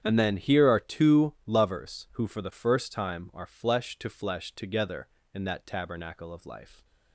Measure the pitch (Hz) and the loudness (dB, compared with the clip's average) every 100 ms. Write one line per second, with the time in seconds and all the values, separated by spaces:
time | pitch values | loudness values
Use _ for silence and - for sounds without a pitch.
0 | 110 113 107 98 - 143 139 107 - - | 2 2 2 0 2 6 6 4 -2 2
1 | 156 151 151 _ - 110 104 90 62 - | 6 6 4 _ -2 2 2 0 -12 -18
2 | - - 110 110 92 - 117 123 - - | -14 -6 -6 -6 -10 -4 0 0 -2 -6
3 | 95 85 90 - - _ 113 120 - - | -6 -8 -12 -14 -16 _ 0 0 -2 -10
4 | 113 - 101 90 - - 101 110 98 78 | -12 -8 -6 -6 -10 -12 -6 -4 -4 -6
5 | - _ _ 98 95 85 - 98 87 85 | -12 _ _ -8 -6 -6 -8 -8 -8 -10
6 | 82 82 82 85 - 55 - - _ _ | -12 -12 -14 -14 -14 -18 -18 -20 _ _
7 | _ | _